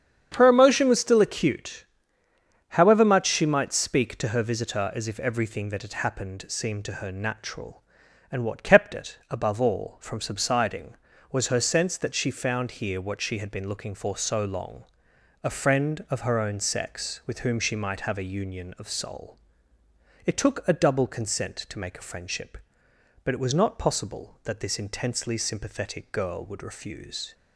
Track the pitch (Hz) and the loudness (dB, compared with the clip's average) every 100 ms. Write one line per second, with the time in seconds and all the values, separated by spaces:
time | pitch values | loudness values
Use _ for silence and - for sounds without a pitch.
0 | _ _ _ - 254 247 269 240 269 240 | _ _ _ 8 8 10 8 8 4 4
1 | - 233 196 - 156 - - - _ _ | 6 6 6 4 0 0 -10 -16 _ _
2 | _ _ _ _ _ _ _ - 185 220 | _ _ _ _ _ _ _ 6 8 8
3 | 220 190 - - 151 143 123 - - 131 | 8 6 4 2 2 2 0 -2 0 0
4 | 117 - 123 120 110 117 120 107 98 120 | 0 -4 -2 0 0 -2 -2 -2 -2 -4
5 | 110 107 127 117 110 - 104 101 104 - | -6 -4 -4 -2 -2 -4 -6 -6 -8 -4
6 | 120 - 95 95 - - 113 104 101 98 | -4 -4 -10 -10 -10 -6 -4 -6 -8 -8
7 | 101 92 110 107 - - - - _ _ | -8 -4 -6 -6 -12 -12 -14 -16 _ _
8 | _ _ _ 131 113 - - 202 - - | _ _ _ -4 -4 -6 6 6 6 -12
9 | - - _ 120 113 107 123 92 - - | -12 -20 _ -2 -2 2 0 0 -8 -14
10 | - 113 - 101 - 120 107 - 78 - | -10 -8 -6 -4 0 2 2 -2 -14 -20
11 | _ _ _ 135 117 123 - 165 180 - | _ _ _ -2 0 0 2 2 0 -2
12 | 120 - 139 - 131 123 123 - 104 92 | -4 -2 -4 -2 -2 -2 -4 -6 -4 -4
13 | 95 101 - 107 104 98 98 101 107 92 | -4 -6 -4 -4 -6 -8 -8 -8 -8 -6
14 | 104 95 - 110 101 95 90 127 - _ | -6 -4 -2 -2 -2 -4 -8 -14 -20 _
15 | _ _ _ _ 131 - 143 135 147 156 | _ _ _ _ -8 0 2 4 2 -4
16 | - 127 123 117 107 101 - - - - | -6 -4 0 0 0 -2 -4 -4 -6 -8
17 | - - - 113 127 117 - 107 101 95 | -10 -8 -8 -4 -2 0 -2 -2 -4 -4
18 | - 101 95 98 95 92 90 - 90 - | -4 -4 -4 -6 -6 -8 -12 -14 -8 -8
19 | - - - - _ _ _ _ _ _ | -6 -10 -14 -20 _ _ _ _ _ _
20 | _ _ - - 277 - - 160 156 135 | _ _ -4 2 2 2 -2 4 4 4
21 | 123 - 110 - 90 - - 107 92 - | 0 -2 -4 -4 -4 -8 -12 -10 -10 -10
22 | - 90 87 - - - _ _ _ _ | -14 -12 -8 -10 -10 -16 _ _ _ _
23 | _ _ - 123 131 147 220 - - - | _ _ -4 -2 2 4 2 2 0 0
24 | 101 - - _ - 104 101 - 104 - | -6 -10 -14 _ -8 -6 -6 -6 -6 -4
25 | 123 117 - 113 - 110 107 - 98 - | -4 -4 -4 -2 -2 -4 -8 -6 -8 -8
26 | - - 92 87 90 101 - - 104 - | -8 -6 -4 -6 -10 -10 -12 -12 -12 -12
27 | - - - _ _ | -12 -12 -12 _ _